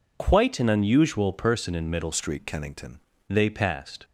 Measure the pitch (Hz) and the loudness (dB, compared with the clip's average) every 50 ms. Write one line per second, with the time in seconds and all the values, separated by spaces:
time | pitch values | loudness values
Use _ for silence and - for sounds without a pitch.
0 | _ _ _ _ - - 175 202 240 262 - - 123 113 107 104 101 101 120 143 | _ _ _ _ 2 4 4 4 4 2 0 0 2 2 2 2 4 4 4 4
1 | 160 - - 107 101 95 90 - - 113 117 113 - - 87 85 82 80 85 82 | 4 2 0 -2 -2 -2 -2 0 0 0 0 0 -2 -4 -4 -4 -2 -2 -2 -4
2 | 82 82 78 - - 85 76 71 - - - 80 71 73 69 - - 64 62 - | -4 -4 -6 -4 -4 -4 -6 -6 -8 -8 -8 -8 -8 -8 -10 -12 -14 -16 -16 -18
3 | _ _ _ _ _ _ 98 104 107 107 107 - 107 92 80 69 - - - - | _ _ _ _ _ _ 2 2 2 2 0 0 -2 -2 -2 -4 -10 -16 -18 -20
4 | - _ | -20 _